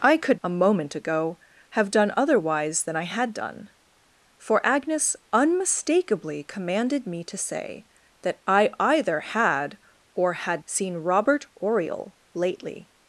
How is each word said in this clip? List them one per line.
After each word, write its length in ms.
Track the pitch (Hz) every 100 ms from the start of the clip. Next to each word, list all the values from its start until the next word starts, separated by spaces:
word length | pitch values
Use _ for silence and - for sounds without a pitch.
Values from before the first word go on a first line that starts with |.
I 160 | 254 311
could 220 | 311 214
a 60 | 180
moment 460 | 175 185 202 147
ago, 440 | 156 - 160 160 175 _ _ _
have 200 | - 202
done 220 | 214 208 -
otherwise 680 | 285 254 160 156 151 160
than 120 | - 160
I 60 |
had 300 | 170 202 247
done, 380 | 214 - - 208 _ _ _ _ _ _ _
for 260 | - 220
Agnes 520 | - 277 294 311 - - _
unmistakably 1080 | 220 302 359 370 - - 339 349 185 156 147
commanded 640 | 143 208 175 196 247 285 220
me 180 | 170
to 120 | 170 190
say 480 | - - - - - _ _ _
that 180 | 185 - -
I 240 | 196 208 -
either 420 | 202 311 208 156
had 580 | - 214 214 139 143 - _ _ _
or 200 | - 180
had 300 | 165 - 170 -
seen 300 | - 185 175
Robert 500 | 160 185 220 285 - -
Oriole 580 | 196 226 160 - - _ _
lately. 560 | 175 180 - 165 - 170 _